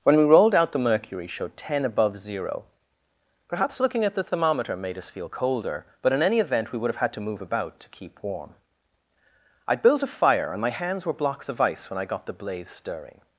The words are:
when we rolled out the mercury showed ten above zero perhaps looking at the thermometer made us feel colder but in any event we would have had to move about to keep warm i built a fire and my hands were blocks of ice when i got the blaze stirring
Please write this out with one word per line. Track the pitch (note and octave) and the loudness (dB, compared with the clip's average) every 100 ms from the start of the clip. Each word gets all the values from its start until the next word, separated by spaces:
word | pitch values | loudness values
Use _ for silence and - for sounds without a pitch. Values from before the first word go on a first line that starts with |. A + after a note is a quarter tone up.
when | C#3 D3+ | 6 6
we | |
rolled | D3+ D#3+ A3 | 8 8 8
out | G3 E3 | 4 2
the | C3+ | 0
mercury | B2 A2 - F#2+ F2 | 2 0 -2 -10 -10
showed | - F2+ | -8 -8
ten | - - C#3+ | -10 -6 -2
above | C3 G#2+ G#2+ G2+ | 0 2 0 0
zero | G2+ G2+ F2+ - - _ _ _ _ _ _ _ _ | -8 -6 -6 -8 -10 _ _ _ _ _ _ _ _
perhaps | F3 C#4+ - | -4 -2 0
looking | B3+ A#3+ | -2 0
at | G#3 | 0
the | G3+ | -2
thermometer | F3+ F3 D#3+ C#3+ A2+ F#2 | -4 0 2 2 -2 -4
made | F#2+ F#2 | -6 -8
us | - | -10
feel | G2 | -10
colder | E2+ - B2+ B2+ G2 - - _ | -10 -4 -2 -2 -4 -6 -10 _
but | C3 | 0
in | C3+ | 2
any | E3+ A3+ | 2 2
event | D#3+ A#2+ A2 | 0 0 -2
we | A#2+ | -4
would | A#2 | -4
have | - | 0
had | B2+ | -2
to | - | -2
move | G#2 G#2 | -6 -6
about | F#2 A2+ E2+ _ | -4 -4 -4 _
to | - | -20
keep | - F2+ _ | -16 -18 _
warm | G2+ F2+ D2 - _ _ _ _ _ _ _ _ _ _ - | -8 -8 -12 -20 _ _ _ _ _ _ _ _ _ _ -2
i | |
built | B2 A#3 C#4+ | 4 6 6
a | C4 | 0
fire | - D#3 G#2+ D2+ | 2 4 4 0
and | F#2 | -2
my | B2 | -2
hands | - F3+ F#3+ F3 | -2 -4 -4 -4
were | |
blocks | C#3 C#3+ C3+ - | -2 -2 -2 -10
of | B2 | 0
ice | A#2 D#2 - | 0 0 -8
when | F#2+ | -6
i | F#2+ | -4
got | G2+ - | -6 -6
the | |
blaze | F2+ G2+ F#2 F2 | -8 -8 -8 -10
stirring | - G2 E2 D2 - _ | -12 -8 -8 -10 -20 _